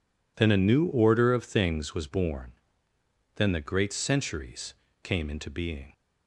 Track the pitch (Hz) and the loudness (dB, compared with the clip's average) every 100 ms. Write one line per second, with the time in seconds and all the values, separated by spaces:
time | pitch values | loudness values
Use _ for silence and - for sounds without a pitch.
0 | _ _ _ - 107 98 95 131 175 127 | _ _ _ 2 4 6 4 4 2 4
1 | 110 113 120 123 - 117 90 78 76 90 | 4 6 4 2 0 0 2 0 -4 -6
2 | 76 98 85 69 62 _ _ _ _ _ | -4 -2 -2 -4 -12 _ _ _ _ _
3 | _ _ _ - 104 85 76 95 101 - | _ _ _ -2 -2 0 -2 -2 -2 -4
4 | - 139 - 80 64 - - _ _ _ | -4 -4 -4 -10 -10 -16 -18 _ _ _
5 | - 95 76 76 - 71 85 73 69 _ | -4 -4 -2 -8 -10 -8 -8 -8 -14 _
6 | _ _ | _ _